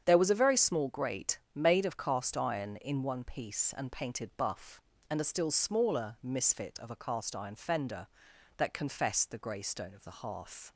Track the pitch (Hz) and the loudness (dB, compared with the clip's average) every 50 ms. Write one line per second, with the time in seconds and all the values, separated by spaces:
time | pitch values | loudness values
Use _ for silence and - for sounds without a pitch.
0 | _ - 175 175 185 185 208 208 254 269 269 - - - 180 156 143 131 - 139 | _ 8 8 8 8 6 6 6 6 6 6 6 4 4 4 2 0 0 -2 -2
1 | 143 120 107 98 - - - - _ _ _ 143 156 170 175 190 190 180 - - | -2 -2 -2 -2 -4 -4 -4 -4 _ _ _ 4 6 6 6 6 4 0 -4 -2
2 | - 156 135 127 123 - - 143 127 123 107 101 101 104 104 - - 135 143 135 | 0 0 0 0 0 -2 -2 0 0 0 -2 -2 -4 -6 -8 -8 -4 -2 -2 0
3 | 131 139 127 127 123 - - - 120 104 - - - - - - 139 127 - - | 0 -2 -4 -4 -6 -6 -8 -8 -8 -6 -4 -2 -4 -2 -4 -6 -8 -6 -6 -6
4 | 143 123 120 - 117 98 _ - 135 107 95 - - - - - _ _ _ _ | -6 -6 -4 -6 -8 -10 _ -2 -2 -2 -2 -6 -12 -20 -20 -20 _ _ _ _
5 | _ _ 151 156 151 - - 185 165 156 - - - - 208 220 240 220 165 123 | _ _ -2 -2 -2 -2 0 0 0 2 2 0 0 0 2 2 2 2 2 0
6 | 110 104 113 _ - 127 131 131 - - - - 104 - _ - - 113 117 _ | -2 -4 -8 _ -6 -4 -2 2 2 2 2 0 -4 -8 _ -12 -12 -12 -12 _
7 | - - 120 117 - - - 98 101 101 107 - - - 170 156 139 120 107 92 | -4 -4 -4 -2 -4 -6 -6 -6 -8 -8 -10 -8 -2 0 0 0 0 -2 -4 -8
8 | 101 _ _ - - - - - - _ _ - 147 - - - 151 135 - - | -10 _ _ -20 -20 -20 -20 -20 -20 _ _ -2 -2 -2 0 -4 -4 -4 -2 0
9 | - 110 - - - _ - 110 - 117 104 98 101 - - - 101 92 98 98 | 0 0 2 0 -2 _ -6 -8 -6 -6 -6 -6 -6 -8 -6 -6 -8 -10 -10 -14
10 | - - - - - 113 101 87 90 - - - - - _ | -16 -16 -14 -8 -8 -6 -6 -6 -10 -12 -14 -16 -16 -16 _